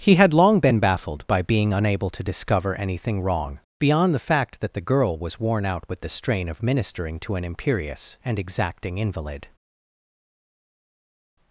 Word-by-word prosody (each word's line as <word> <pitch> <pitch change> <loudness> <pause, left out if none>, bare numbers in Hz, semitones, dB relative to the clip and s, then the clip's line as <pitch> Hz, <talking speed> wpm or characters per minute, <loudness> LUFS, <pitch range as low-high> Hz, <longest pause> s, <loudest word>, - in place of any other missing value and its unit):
He 200 -3 +8
had 190 -3 +7
long 190 +6 +7
been 130 -8 +4
baffled 85 -6 -1
by 100 -4 +2
being 105 +2 +2
unable 100 -1 0
to - - -8
discover 95 -1 0
anything 95 +1 -4
wrong, 80 -6 -3 0.2
beyond 155 +4 +3
the - - +1
fact - - -1
that - - -5
the - - -6
girl 130 -3 +1
was 85 +1 -8
worn 110 -2 -1
out 95 -3 -4
with - - -9
the - - -7
strain 90 -3 -1
of 80 - -10
ministering 95 - -2
to 105 - -5
an 90 -1 -5
imperious 75 -4 -4
and 115 -5 -2
exacting 95 0 -4
invalid. 80 -9 -6
95 Hz, 165 wpm, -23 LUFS, 85-115 Hz, 0.2 s, He